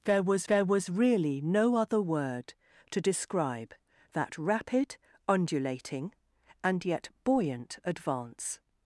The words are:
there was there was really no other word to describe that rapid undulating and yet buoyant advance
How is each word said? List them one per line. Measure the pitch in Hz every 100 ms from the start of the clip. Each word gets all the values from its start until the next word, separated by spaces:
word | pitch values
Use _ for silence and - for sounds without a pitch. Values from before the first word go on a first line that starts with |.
there | - 202
was | 185 196 -
there | 202
was | 190 196 185
really | 180 247 220 151 139
no | 151 202 233 233
other | 220 220
word | 180 156 135 123 - - _ - _
to | 196
describe | 196 185 - 190 143 120 113 - _ _ _
that | 160 143 -
rapid | 160 214 - 254 277 - _ _ -
undulating | 190 170 151 135 127 - 139 175 _ _ _ _ -
and | 185 185
yet | 175 165 - _
buoyant | - 262 165 123 120 -
advance | 180 175 - 127 120 - - - _ _